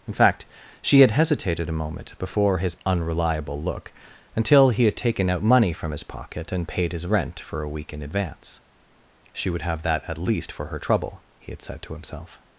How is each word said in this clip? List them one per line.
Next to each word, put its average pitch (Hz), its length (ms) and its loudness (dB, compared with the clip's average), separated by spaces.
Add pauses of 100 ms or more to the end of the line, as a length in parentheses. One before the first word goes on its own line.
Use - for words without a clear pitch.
In 110 60 -8
fact, - 320 4 (360)
she - 180 6
had 123 120 8
hesitated 104 560 2
a 80 120 -2
moment 78 380 -6
before 98 400 0
his 90 180 -2 (100)
unreliable 82 760 0
look - 300 -6 (420)
until 135 360 6
he 120 140 2
had 107 120 4
taken 110 320 0
out 90 140 0
money 107 300 4
from 80 200 -6
his 73 120 -6
pocket - 480 -10
and 90 160 -2
paid 87 240 -2
his 85 140 -6
rent 87 340 -2
for 78 220 -6
a 76 80 -4
week 76 220 -8
in 73 100 -8
advance. 80 580 -6 (720)
She - 180 -4
would 85 120 -4
have 82 200 -2
that 80 260 0
at 82 100 -6
least 92 340 -2
for - 140 -8
her 76 120 -8
trouble, 92 440 -2 (160)
he - 140 -14
had - 100 -12
said 71 200 -10
to - 120 -10
himself. 80 460 -10 (180)